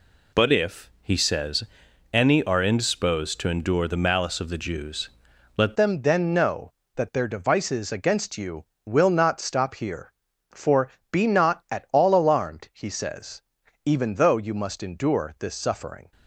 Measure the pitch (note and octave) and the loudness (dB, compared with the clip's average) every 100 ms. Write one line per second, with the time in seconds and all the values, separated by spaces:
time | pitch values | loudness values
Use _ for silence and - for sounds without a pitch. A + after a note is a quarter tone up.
0 | _ _ _ - B2 A#2+ E2 - - _ | _ _ _ 2 4 4 0 -8 -20 _
1 | - F#2 - E2 D2 D2+ A2 _ _ _ | -4 0 0 -2 -4 -6 -8 _ _ _
2 | _ A2+ C3 D3+ - F#2 F#2+ A#2 A2+ - | _ 2 4 4 2 2 2 0 -2 -2
3 | F2+ E2 D#2 - F2+ E2+ E2 F2+ E2+ F2 | 0 0 -4 -4 -2 -2 0 0 0 0
4 | F2+ F#2 F2 - E2 E2+ E2+ D#2+ D2+ D#2 | 0 0 -2 -6 -8 -8 -6 -8 -8 -10
5 | - _ _ _ _ - G#2+ - G#3 F3+ | -12 _ _ _ _ -2 0 2 0 2
6 | C3 F3 E3+ E3+ C3+ E2+ - _ _ - | 2 2 2 2 0 -2 -12 _ _ -6
7 | A#2 C3+ A#2+ G#2 G#2 F3 - B2 G#2 G#2 | -4 -4 -4 -4 0 0 0 -6 -4 -2
8 | D#3+ G#3 - - F#2+ D#2+ - _ - B2 | 0 0 -4 -8 -8 -10 -14 _ -2 2
9 | F#3 E3+ E3 - - C3 C3 - G#2+ E2 | 4 4 2 0 -4 -2 -4 -4 -8 -8
10 | - _ _ _ _ - D3+ C#3 C3 _ | -14 _ _ _ _ -4 2 4 2 _
11 | _ F3 A3+ G3 E3 E3+ _ G#2+ _ C#3 | _ 0 2 4 2 0 _ -10 _ 2
12 | F#3 F#3+ D#3 D3 E2+ E2 - _ G#2+ - | 4 4 4 2 0 -10 -20 _ -10 -6
13 | F2+ - - - _ _ _ _ D3 D3 | -8 -10 -16 -20 _ _ _ _ 0 0
14 | A#2+ F#2+ E3 A#2 G#2 G#2 G2+ - G2 F2 | 0 2 2 2 -2 -4 -6 -6 -10 -4
15 | C#3+ B2+ D2+ - F#2+ - C3 - - - | -2 -2 -4 -8 -10 -6 -6 -6 -10 -16
16 | - _ | -20 _